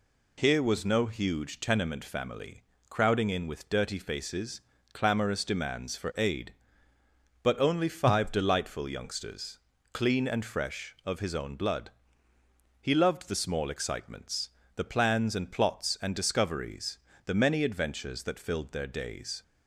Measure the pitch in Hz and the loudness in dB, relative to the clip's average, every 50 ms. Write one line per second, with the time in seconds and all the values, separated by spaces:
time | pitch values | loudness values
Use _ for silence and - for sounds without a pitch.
0 | _ _ _ _ _ _ _ - - 139 151 156 135 117 107 92 - 101 110 113 | _ _ _ _ _ _ _ 2 4 6 6 6 6 4 2 2 4 4 4 4
1 | 120 113 110 - 101 95 85 76 76 73 - - - - 113 107 90 80 76 71 | 4 2 0 0 2 2 2 0 -2 -6 -8 -8 0 2 2 2 2 0 -4 -6
2 | - - - 71 65 62 57 53 50 50 - - _ _ _ _ _ _ - - | -8 -6 -6 -6 -6 -6 -10 -10 -12 -14 -14 -20 _ _ _ _ _ _ 0 2
3 | 110 110 117 120 110 104 92 90 87 78 76 - - _ 101 104 104 98 101 90 | 4 4 4 4 2 2 0 0 -2 -4 -6 -8 -4 _ 2 2 2 0 -2 -8
4 | - - 76 71 - - - 90 107 123 - - _ _ _ _ _ _ _ - | -4 -4 -6 -4 -4 -4 -4 -4 -6 -6 -10 -14 _ _ _ _ _ _ _ 2
5 | - 107 104 107 104 101 98 95 - - 107 90 78 69 64 62 64 64 - - | 2 4 4 4 2 0 0 -2 0 0 0 0 0 -2 -4 -6 -8 -10 -10 -6
6 | - 82 - - 110 101 82 64 58 - - _ _ _ _ _ _ _ _ _ | -6 -6 -2 0 0 2 0 -2 -6 -12 -16 _ _ _ _ _ _ _ _ _
7 | _ _ _ _ _ _ _ _ _ 123 120 120 135 151 170 170 165 165 - - | _ _ _ _ _ _ _ _ _ 2 4 6 4 2 4 2 0 -2 0 4
8 | - 123 104 107 107 - - 104 95 98 92 92 - - - 80 71 69 67 64 | 4 6 6 6 2 2 0 0 4 4 4 2 2 -2 -8 -8 -6 -6 -6 -8
9 | 62 - - - - 53 - - - - - _ _ _ _ _ _ _ _ - | -8 -8 -10 -10 -8 -10 -10 -12 -12 -14 -14 _ _ _ _ _ _ _ _ 0
10 | 120 123 127 131 127 123 117 113 110 - - - 69 67 - - - - - _ | 2 4 4 4 2 0 0 -2 -2 -2 -2 -2 -2 -2 -6 -10 -12 -14 -16 _
11 | _ 98 92 82 101 92 82 80 71 69 69 69 95 104 85 65 - - _ _ | _ -6 -4 -2 -4 -2 -2 -4 -4 -4 -6 -4 -2 -2 -2 -2 -4 -10 _ _
12 | _ _ _ _ _ _ _ _ _ _ _ _ _ _ _ _ _ 135 139 151 | _ _ _ _ _ _ _ _ _ _ _ _ _ _ _ _ _ 2 4 6
13 | 170 185 170 - - - 101 - - 90 85 80 76 71 71 - - - 69 60 | 6 4 4 0 -6 -4 -4 -4 -2 0 0 0 0 -2 -4 -4 -4 -4 -4 -4
14 | - - 53 50 - - - - - - _ _ _ _ _ - - - - 120 | -6 -10 -16 -16 -8 -6 -6 -6 -6 -8 _ _ _ _ _ -8 -8 -2 0 2
15 | 117 113 113 113 113 110 101 98 90 - - - 113 92 - - - - - - | 4 4 4 4 2 2 0 -2 -4 -4 2 2 2 2 2 -2 -4 -4 -4 -2
16 | - 95 92 92 92 - - 117 107 85 82 69 62 57 52 - - - - _ | -2 -4 -2 0 -2 0 2 2 0 2 0 -6 -6 -8 -10 -8 -10 -10 -10 _
17 | _ _ - - _ - 92 101 123 143 156 151 147 131 101 87 82 73 69 - | _ _ -20 -14 _ 0 2 4 4 4 4 2 0 -2 0 -2 -2 -2 -2 -8
18 | - 69 64 - - - 78 - - - 85 80 71 65 - 73 69 65 65 73 | -8 -8 -10 -6 -6 -6 -8 -6 -4 -2 -2 -2 -2 -4 -6 -6 -6 -4 -6 -6
19 | 64 60 52 50 - - - - _ _ _ _ _ | -6 -6 -10 -10 -10 -10 -10 -10 _ _ _ _ _